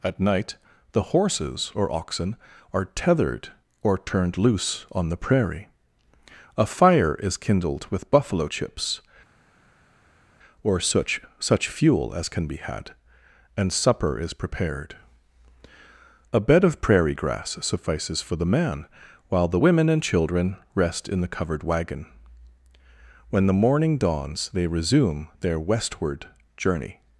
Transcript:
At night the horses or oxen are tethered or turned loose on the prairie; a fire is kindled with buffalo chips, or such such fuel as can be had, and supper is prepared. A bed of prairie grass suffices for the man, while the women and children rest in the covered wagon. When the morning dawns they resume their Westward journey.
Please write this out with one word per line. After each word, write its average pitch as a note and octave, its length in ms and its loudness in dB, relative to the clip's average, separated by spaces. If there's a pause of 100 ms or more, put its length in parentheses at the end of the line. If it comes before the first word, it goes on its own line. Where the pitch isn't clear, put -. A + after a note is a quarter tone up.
At F#2+ 160 -4
night G2 380 0 (340)
the G#2 120 0
horses D#3 720 -2
or G2+ 160 0
oxen E2+ 440 -6 (380)
are F#2+ 120 0
tethered F#2+ 680 0 (300)
or G2 160 2
turned F2+ 400 -2
loose G#2 540 0
on E2+ 180 -2
the E2+ 80 -4
prairie; G2+ 500 -2 (880)
a G#2+ 100 2
fire D#3+ 500 4
is F#2 200 -4
kindled F2+ 540 0
with - 200 -6
buffalo F#2+ 380 2
chips, - 560 -8 (1600)
or F#2+ 160 2
such - 420 0 (160)
such - 300 0
fuel E2+ 480 2
as E2 180 -8
can E2 140 -4
be C#2 80 -8
had, - 400 -12 (600)
and F#2+ 160 0
supper E2 460 0
is D#2+ 160 -6
prepared. - 640 -6 (1300)
A A2+ 80 2
bed D3 240 6
of E3 180 2
prairie E2+ 320 4
grass - 480 -6
suffices - 600 -4
for - 140 -4
the E2+ 180 0
man, A#2 340 -2 (420)
while F2 180 2
the F2+ 160 2
women D#3+ 280 4
and D#3+ 120 2
children F2 540 0 (200)
rest E2+ 340 0
in F#2+ 100 -2
the F2 140 -2
covered D#2+ 300 -6
wagon. E2 420 -4 (1300)
When F#2+ 160 4
the F#2+ 140 4
morning D3 360 4
dawns D#2 560 -2
they F2 140 0
resume E2 600 0 (140)
their E2 180 -2
Westward D#2+ 680 -4 (280)
journey. D#2+ 460 -4 (200)